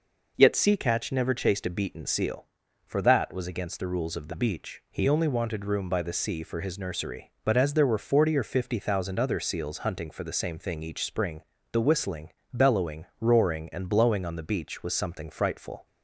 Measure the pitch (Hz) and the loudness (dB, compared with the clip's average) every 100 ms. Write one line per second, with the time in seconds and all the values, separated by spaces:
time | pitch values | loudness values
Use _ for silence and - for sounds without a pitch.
0 | _ _ _ - 131 - - 208 127 113 | _ _ _ 6 6 6 2 2 2 0
1 | - 131 127 120 117 101 92 90 101 82 | 0 -2 0 2 2 2 -2 -2 -2 -4
2 | 76 - 82 - _ _ _ _ _ 101 | -6 -2 -2 -4 _ _ _ _ _ 0
3 | 95 123 80 92 90 87 87 - 92 90 | 4 4 2 -6 -6 -4 -6 -4 -2 -2
4 | 82 85 78 82 120 82 - - _ - | -2 -6 -8 -2 -2 -2 -8 -16 _ 0
5 | 95 151 160 120 117 110 101 101 92 90 | 2 2 2 0 -2 -4 -2 -2 0 -2
6 | 85 - - 82 80 87 95 92 92 87 | 0 -4 -4 -4 -4 -4 -4 -6 -6 -4
7 | 69 64 - _ - 113 143 147 139 110 | -6 -8 -14 _ 0 2 2 2 2 2
8 | - 139 156 151 - 131 - 120 - 98 | 2 2 4 2 0 -2 0 -4 0 -2
9 | 92 95 131 95 - 85 73 78 113 90 | 0 -2 0 -2 -2 -4 -4 -4 -6 -4
10 | 80 - 82 - 92 80 - 80 80 78 | -8 -6 -6 -4 -4 -4 -4 -4 -6 -6
11 | - - 95 76 _ _ _ 117 117 156 | -6 -2 -4 -4 _ _ _ 0 2 2
12 | - 78 78 _ _ 120 135 107 85 78 | 0 -6 -10 _ _ 2 4 4 0 -6
13 | - _ 113 117 95 80 80 90 92 104 | -14 _ 4 6 4 0 -6 -6 0 4
14 | 120 104 90 82 80 101 78 - 87 - | 4 2 -2 -6 -2 -2 -2 -8 -4 -2
15 | 90 82 80 - 98 - - 55 _ _ | -4 -6 -12 -2 -2 -2 -10 -12 _ _